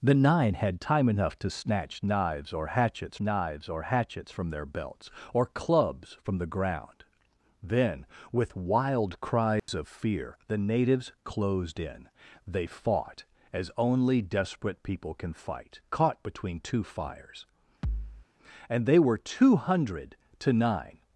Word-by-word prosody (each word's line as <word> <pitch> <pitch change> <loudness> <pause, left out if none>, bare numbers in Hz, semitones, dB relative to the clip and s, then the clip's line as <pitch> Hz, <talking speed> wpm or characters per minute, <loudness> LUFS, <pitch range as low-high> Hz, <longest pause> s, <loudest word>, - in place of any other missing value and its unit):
The 140 +3 +8
nine 140 - +6
had 95 -4 -1
time 150 -4 +4
enough 100 -4 +1
to - - -3
snatch - - -3
knives 95 -8 -1
or 80 0 -3
hatchets 120 +2 0
knives 95 -8 -2
or 80 0 -5
hatchets 120 0 -2
from 85 -2 -5
their 75 -1 -6
belts, 70 - -10 0.2
or - - +3
clubs - - +1
from 95 -3 -3
the 90 - -3
ground. 95 -2 -4 0.6
Then, 120 +1 +1 0.3
with 120 -4 0
wild 105 +1 +1
cries 110 -3 +1
of - - -4
fear, 105 -6 -4
the 110 -1 -1
natives 125 +5 +2
closed 95 -6 -2
in. - - -9 0.4
They - - -2
fought - - -2 0.3
as 90 -1 -4
only 125 +1 +4
desperate 95 0 -3
people 90 -5 -6
can 85 -3 -8
fight, - - -11
caught - - +2
between 85 -2 -7
two - - -2
fires. - - -10 1.2
And 115 +1 +1
they 160 +5 +9
were 120 -9 +6
two 255 -4 +7
hundred 160 - -1 0.2
to 135 - +3
nine! 115 -2 +1
105 Hz, 140 wpm, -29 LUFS, 90-125 Hz, 1.2 s, they